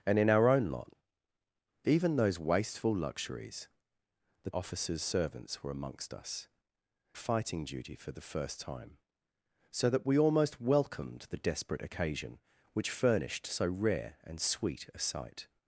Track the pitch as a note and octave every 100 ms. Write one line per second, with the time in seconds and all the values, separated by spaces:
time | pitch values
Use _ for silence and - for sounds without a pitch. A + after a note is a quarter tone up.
0 | - G#2 G#2+ G#2+ A#2+ C3+ F#2+ B1 - -
1 | _ _ _ _ _ _ _ _ - D#3+
2 | F3 D3 G#2+ E2 D#2 F2 A2 - A2+ G2+
3 | D2 - - B1 A1 - - _ _ _
4 | _ _ _ _ G2 F2+ F2+ F2+ - D#2+
5 | - F#2+ D#2+ A#1+ - - C#2 C#2 C#2 -
6 | - - - - - _ _ _ _ _
7 | _ - - A2+ A2 E2 C#2+ C2+ - -
8 | - C#2 - E2 C2+ - - C2 - D2+
9 | _ _ _ _ _ _ _ - B2 B2+
10 | C3+ C#3 D#3 D#3 D3+ - A#2+ C#3+ C#3 -
11 | C2 A#1+ - - F2 D#2 - D2+ - -
12 | E2 D2 A#1+ A#1+ _ _ _ A2 - -
13 | B2+ G#2+ C2 - - - F2+ F#2 A2 D#2+
14 | A1 - - D#2+ - - G2 C#2 - -
15 | - D2 A#1+ - - _